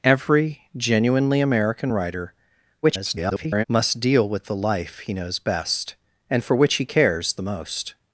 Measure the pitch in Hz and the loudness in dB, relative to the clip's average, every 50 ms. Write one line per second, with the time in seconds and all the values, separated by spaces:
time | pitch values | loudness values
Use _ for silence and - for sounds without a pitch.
0 | - 131 135 131 - - 151 151 156 156 147 _ _ _ - 127 117 117 117 110 | 6 4 4 4 4 2 4 4 4 0 -6 _ _ _ -10 -6 0 2 2 4
1 | 113 120 127 135 139 139 139 139 143 139 127 110 107 107 113 - - 131 117 101 | 4 2 2 2 2 2 2 2 2 2 2 2 0 0 -2 -2 -4 -2 -2 -2
2 | 90 87 87 90 87 85 _ _ _ _ _ _ _ _ _ _ - 156 - 95 | -2 -4 -6 -8 -10 -10 _ _ _ _ _ _ _ _ _ _ 0 0 0 0
3 | 98 - - 101 85 95 95 - - 160 101 104 110 - 113 113 110 - - 120 | -6 -6 -6 -4 -2 -2 -2 -2 -4 -2 -2 -2 0 2 2 2 2 2 -4 0
4 | 117 123 139 127 107 101 104 95 _ - 107 98 101 107 104 90 85 - - - | 0 4 4 4 4 2 -2 -6 _ -6 -4 -2 0 0 0 0 -4 -8 -12 -14
5 | - - 101 92 87 87 90 - _ 110 92 85 82 - - - - - - _ | -8 -6 -6 -6 -4 -6 -8 -4 _ -2 -2 -2 -2 -4 -6 -6 -6 -12 -16 _
6 | _ _ _ _ _ _ 127 120 - - 135 120 147 143 - - 135 - - 156 | _ _ _ _ _ _ -2 -2 2 0 2 4 4 2 2 -2 -4 0 2 4
7 | 143 101 82 82 85 - - - 92 98 104 85 78 - - - - - - _ | 4 4 2 0 -4 -6 -6 -4 -6 -6 -6 -6 -8 -8 -10 -10 -10 -10 -14 _
8 | _ _ | _ _